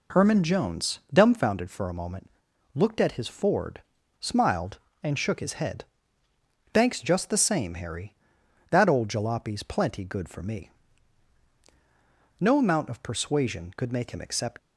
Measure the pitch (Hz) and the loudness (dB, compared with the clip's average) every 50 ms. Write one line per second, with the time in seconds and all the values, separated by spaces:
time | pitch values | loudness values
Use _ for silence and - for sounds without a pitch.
0 | _ _ - 180 196 208 220 208 165 156 185 190 135 90 82 85 - - - - | _ _ 4 4 4 6 4 4 2 2 0 0 0 -2 -4 -4 -6 -6 -6 -8
1 | _ _ 139 170 208 233 233 - 139 110 98 87 90 90 - - 101 90 87 87 | _ _ 6 8 8 8 6 4 2 0 0 -2 -6 -8 -6 -6 -6 -4 -4 -6
2 | 85 87 92 98 - - _ _ _ _ _ _ _ _ _ 131 185 226 220 - | -6 -6 -8 -10 -12 -16 _ _ _ _ _ _ _ _ _ 0 0 0 2 2
3 | 202 151 - - 113 - - - - 202 165 98 85 - - - _ _ _ _ | 0 0 0 -4 -8 -8 -6 -2 0 0 0 0 -4 -6 -12 -16 _ _ _ _
4 | _ _ _ _ - - - 240 240 160 95 85 90 98 - - _ _ _ _ | _ _ _ _ -8 -2 0 2 2 4 2 0 -4 -8 -10 -16 _ _ _ _
5 | - 151 143 - - - 180 - 160 143 - - 170 110 - - - _ _ _ | -4 -4 -2 -2 0 -2 -2 -2 -4 -10 -6 -6 -6 -6 -6 -10 -16 _ _ _
6 | _ _ _ _ _ _ _ _ _ _ _ _ _ _ _ 214 240 247 - - | _ _ _ _ _ _ _ _ _ _ _ _ _ _ _ 2 2 2 0 -4
7 | - - 170 185 - _ 220 202 - - 214 160 107 85 87 85 87 85 80 85 | 0 0 0 0 0 _ 0 0 2 2 2 -2 -2 -4 -6 -8 -8 -8 -8 -10
8 | 95 104 _ _ _ _ _ _ _ _ _ _ _ _ 156 175 208 185 143 123 | -10 -12 _ _ _ _ _ _ _ _ _ _ _ _ 4 4 6 6 4 2
9 | 113 101 - 110 104 113 117 117 _ 113 104 104 - - - - 190 120 - - | 0 0 -2 -2 -2 -2 -2 -4 _ -6 -8 -8 -10 -6 -2 -2 -2 -2 -2 -6
10 | 95 92 - 101 85 - - - 85 101 110 98 - - _ _ _ _ _ _ | -10 -6 -6 -6 -6 -8 -10 -10 -8 -8 -8 -8 -10 -16 _ _ _ _ _ _
11 | _ _ _ _ _ _ _ _ _ _ _ _ _ - _ _ _ _ _ _ | _ _ _ _ _ _ _ _ _ _ _ _ _ -20 _ _ _ _ _ _
12 | _ _ _ _ _ _ _ _ 170 220 277 294 262 196 160 156 - - 120 - | _ _ _ _ _ _ _ _ 2 4 4 4 4 4 2 0 0 -4 -10 -10
13 | - - - - - - 147 147 135 110 92 82 85 87 - - 131 120 123 123 | -8 -8 -6 -6 -2 0 0 0 0 0 -2 -6 -10 -12 -6 -6 -6 -4 -4 -6
14 | 117 - - 85 - - - - 123 117 - - _ _ _ | -6 -6 -8 -12 -10 -6 -6 -6 -6 -6 -10 -12 _ _ _